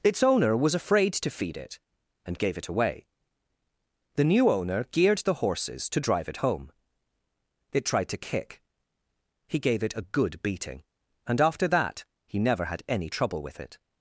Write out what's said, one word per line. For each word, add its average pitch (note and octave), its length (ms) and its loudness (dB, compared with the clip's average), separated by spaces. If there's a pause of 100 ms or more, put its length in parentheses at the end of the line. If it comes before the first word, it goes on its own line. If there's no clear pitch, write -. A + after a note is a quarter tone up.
Its G#3 200 2
owner G3 340 6
was D3 160 2
afraid G3 400 2
to - 160 -4
feed F2 280 -6
it, - 220 -12 (460)
and F2+ 140 -6
gave F#2 180 0
it E2+ 100 -10
away. F#2+ 380 -2 (1080)
The C#3+ 80 2
new G#3+ 260 6
owner F#2+ 420 0
geared F#3+ 280 4
the F#3 160 0
horses - 540 -4
to - 100 0
drive F#2+ 280 0
it D2+ 100 -10
home. D#2 360 -2 (1000)
It C3 120 0
tried G2 240 0
to G#2 80 -4
kick. - 440 -8 (840)
He D#3 120 -2
gave A#2 240 0
it G#2+ 140 -4
a A2 40 -6
good F2+ 440 -2
beating, F2+ 400 -6 (420)
and A#2+ 160 0
after D#3+ 260 2
that D#3 380 -2 (200)
he - 140 -6
never G#2+ 260 2
had E2+ 220 -8
any F#2 220 -2
trouble F2+ 320 -4
with C#2+ 180 -12
it. - 180 -14 (240)